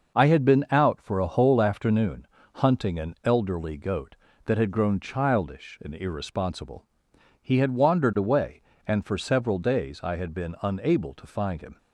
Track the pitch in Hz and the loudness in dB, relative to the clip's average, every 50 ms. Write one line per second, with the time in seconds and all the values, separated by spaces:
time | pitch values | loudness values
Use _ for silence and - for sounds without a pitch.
0 | _ _ _ 113 135 147 165 156 127 131 135 135 147 _ 139 143 151 127 - _ | _ _ _ 4 6 6 6 6 6 6 4 4 4 _ 2 4 4 4 2 _
1 | _ - 104 95 92 85 - - 123 135 135 117 107 104 101 - - 113 110 110 | _ -4 -2 -2 -2 0 2 2 4 4 4 4 2 0 0 -2 0 0 2 2
2 | 113 95 67 64 - _ _ _ _ _ _ - - 131 127 - - 101 85 80 | 0 -2 -4 -8 -16 _ _ _ _ _ _ 0 2 2 2 2 0 -4 -4 -4
3 | 78 82 82 _ _ 117 120 120 107 92 92 85 80 80 78 71 73 95 98 80 | -6 -8 -10 _ _ 0 2 2 0 -2 -4 -4 -6 -8 -8 -6 -6 -4 -4 -4
4 | 67 - - _ _ _ _ _ _ - 110 107 113 101 90 110 107 104 101 92 | -6 -10 -20 _ _ _ _ _ _ -2 0 0 0 0 2 0 2 2 2 -2
5 | - - - 131 139 139 127 107 87 - 69 - - - - _ - 76 76 80 | -4 -6 -4 -2 0 2 2 0 0 -4 -10 -16 -18 -20 -20 _ -14 -14 -10 -8
6 | 92 92 82 73 69 - _ 101 95 90 82 - - - 67 - _ _ _ _ | -6 -6 -6 -8 -10 -8 _ -4 -4 -4 -4 -8 -12 -14 -14 -18 _ _ _ _
7 | _ _ _ _ _ _ _ _ _ - 127 127 135 135 127 120 139 151 175 180 | _ _ _ _ _ _ _ _ _ 0 2 2 2 0 2 2 2 4 4 2
8 | 143 117 104 104 98 104 135 143 90 64 - _ _ _ _ _ _ - 107 104 | 2 2 0 0 0 2 0 0 0 -2 -10 _ _ _ _ _ _ -2 -2 -2
9 | - - 107 90 - - 131 131 120 120 101 90 87 120 131 120 78 67 76 - | 0 -2 -4 -4 -2 0 -2 0 0 0 -2 0 0 0 0 0 -2 -6 -10 -8
10 | - 87 87 82 92 85 80 92 87 82 85 - - 101 98 95 104 143 175 165 | -6 -6 -4 -4 -6 -6 -6 -6 -6 -6 -6 -4 -4 -4 -4 -2 0 0 0 0
11 | 76 67 67 - - - - - 101 98 87 78 - - - _ _ _ | -2 -6 -12 -14 -20 -10 -6 -4 -4 -4 -4 -6 -10 -16 -20 _ _ _